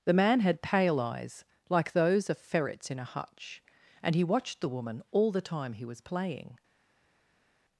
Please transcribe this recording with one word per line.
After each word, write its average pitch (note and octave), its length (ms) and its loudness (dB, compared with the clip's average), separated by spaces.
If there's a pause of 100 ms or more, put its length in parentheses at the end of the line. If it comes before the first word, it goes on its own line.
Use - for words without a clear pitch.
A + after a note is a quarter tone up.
The F3 80 4
man G#3 260 4
had F3 240 2
pale F3+ 360 2
eyes, A#2+ 460 -6 (240)
like E3+ 220 2
those F3+ 380 4
of E3 100 -2
ferrets - 500 -4
in C3+ 80 -6
a B2+ 60 -8
hutch, - 600 -12 (400)
and E3+ 140 0
he F3 80 4
watched G3+ 380 -2
the E3 80 -2
woman A#2+ 420 -8
all G#3+ 220 2
the F#3 80 -2
time C#3+ 320 -6
he A2 120 -10
was A#2 140 -12
playing. F3+ 580 -8 (1200)